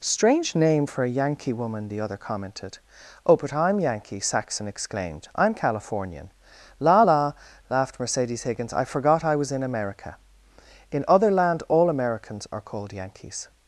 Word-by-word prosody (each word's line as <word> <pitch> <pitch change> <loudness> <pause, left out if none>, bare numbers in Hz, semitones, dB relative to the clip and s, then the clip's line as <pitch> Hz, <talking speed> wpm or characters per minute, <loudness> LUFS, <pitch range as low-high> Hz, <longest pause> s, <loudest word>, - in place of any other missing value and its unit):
"Strange 285 - +3
name 155 -3 +4
for 135 - -3
a 125 - 0
Yankee 135 +1 -2
woman," 110 -2 -6
the 105 0 -8
other 105 -2 -6
commented. 100 -2 -10 0.4
"Oh, - - +7
but 140 -1 -8
I'm 175 +7 +2
Yankee," 105 - -3
Saxon 105 +1 -2
exclaimed. 95 -6 -8
"I'm 205 +5 +3
Californian." 105 - -5 0.5
"La 175 +10 +7
la," 145 -7 +5 0.4
laughed 130 +1 -1
Mercedes 120 -1 -2
Higgins. 120 -1 -5
"I - - 0
forgot 150 +4 +2
I 155 -1 +2
was 145 -2 -2
in 135 -1 -3
America. 105 -6 -7 0.8
In 140 -1 -2
other 195 +3 +6
land 175 -3 +2
all 165 +2 +5
Americans 115 -7 -4
are 110 - -7
called 105 -1 -11
Yankees. 95 0 -11
130 Hz, 160 wpm, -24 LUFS, 105-155 Hz, 0.8 s, Oh